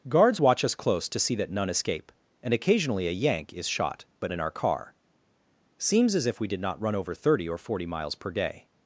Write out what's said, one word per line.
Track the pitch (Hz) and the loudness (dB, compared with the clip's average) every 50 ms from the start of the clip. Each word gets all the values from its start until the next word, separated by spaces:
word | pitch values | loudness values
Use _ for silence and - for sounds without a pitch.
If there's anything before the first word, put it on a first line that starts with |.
| _ | _
Guards | 131 120 160 208 240 240 170 | 2 6 6 6 6 6 6
watch | 147 127 127 - - | 6 6 6 4 2
us | 123 - | -2 -2
close | - - 131 98 85 - - | 0 0 0 0 0 -2 -4
to | - 110 | -4 -4
see | - - 123 | -2 -2 -2
that | 101 95 - | -2 -2 -2
none | 90 101 98 | -2 -2 -2
escape, | 92 87 - - - 85 78 _ - _ _ _ _ _ _ | 0 -2 -2 -2 -2 -4 -4 _ -16 _ _ _ _ _ _
and | - 113 120 | -2 -2 -2
occasionally | 113 - 180 220 226 160 139 107 95 90 | 0 2 2 2 2 2 -2 -2 -2 -2
a | 85 | -2
Yank | 90 92 123 147 107 80 73 - | -2 0 -2 -2 -2 -2 -8 -10
is | - 87 90 | -12 -10 -8
shot, | - - - 90 73 - - - _ _ _ | -6 -4 -2 -2 -4 -4 -8 -18 _ _ _
but | - 87 | -6 -6
in | 90 85 | -4 -4
our | 80 80 | -4 -6
car. | _ - - 107 76 - - - _ _ _ _ _ _ _ _ _ _ _ _ _ _ _ _ _ _ | _ -2 0 0 0 -2 -6 -14 _ _ _ _ _ _ _ _ _ _ _ _ _ _ _ _ _ _
Seems | - - 196 220 247 233 196 | -4 2 4 4 4 4 2
as | 180 120 120 | 2 0 0
if | 110 - | -2 -2
we | 113 | -4
did | 95 101 90 | -4 -2 -2
not | 95 95 85 71 | -2 -4 -4 -2
run | 107 107 107 | -2 -2 -2
over | 101 90 90 85 | -2 -2 -4 -8
thirty | - - 147 156 113 85 82 | 0 2 2 2 2 0 -4
or | 85 | -6
forty | 85 - - 110 90 87 | -6 -4 -6 -4 -4 -4
miles | 85 85 80 78 73 73 | -6 -6 -6 -6 -6 -8
per | _ - 95 | _ -8 -6
day. | 82 101 92 78 - - _ _ _ _ _ | -2 -2 -2 -2 -4 -8 _ _ _ _ _